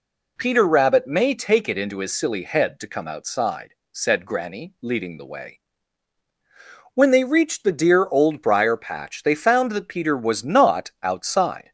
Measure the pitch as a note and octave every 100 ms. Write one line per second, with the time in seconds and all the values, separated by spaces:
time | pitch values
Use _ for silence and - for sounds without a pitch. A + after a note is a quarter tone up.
0 | _ _ _ - B3 B3 F#3+ D#3 C3+ B2+
1 | B2 D#3+ C4 B3+ - A3 G#3+ F#2+ G2+ G2
2 | F#2+ - C#3 G#2 D#2+ D#3 G#2 - - -
3 | D#2+ D#2 - - A2 D2 - _ _ -
4 | - G2+ G2 G2+ F2 G2 F3 _ A#2+ A#2+
5 | F#2 D#2 C2+ C#2+ C2+ _ _ _ _ _
6 | _ _ _ _ _ _ - - _ -
7 | C#4 B3+ B3+ D#4 D#4 - G#3 C#3+ E3 F3+
8 | F#3+ C#3 D#3 D3 A2 G2+ A2 A2+ - D#2
9 | D2 - D3 D3+ A3 B3 B3+ G#3 F#3 F3
10 | D#3+ C#3 A2+ A2 B2 A#3 A#3+ F2 - _
11 | F#2 F#2 - - E3+ - -